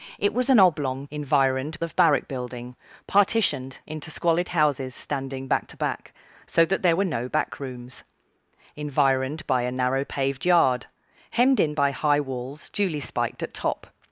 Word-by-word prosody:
It 205 - +1
was 250 +3 0
an 255 -5 +7
oblong 140 -7 +2
environed 145 +1 0
of 170 - -4
barrack 165 -5 +4
building, 125 -1 -6 0.3
partitioned 190 - +2
into 155 0 -6
squalid 170 +2 +1
houses 145 -6 +1
standing 135 -1 -4
back - - +1
to - - -9
back, - - -4 0.3
so 165 - +4
that 190 +2 -1
there 170 -2 +4
were 195 - +2
no 125 -9 -2
back 155 +1 -2
rooms; 125 -2 -7 0.7
environed 145 0 0
by 130 -3 +2
a 125 - -2
narrow 130 +1 0
paved 135 +1 -3
yard, 130 -9 +4 0.5
hemmed 255 +3 +3
in 150 -1 +2
by 140 -1 +2
high 145 +2 +2
walls 135 +1 -5
duly 185 -7 -1
spiked 130 - -2
at - - -4
top. - - -3
145 Hz, 160 wpm, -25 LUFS, 130-165 Hz, 0.7 s, an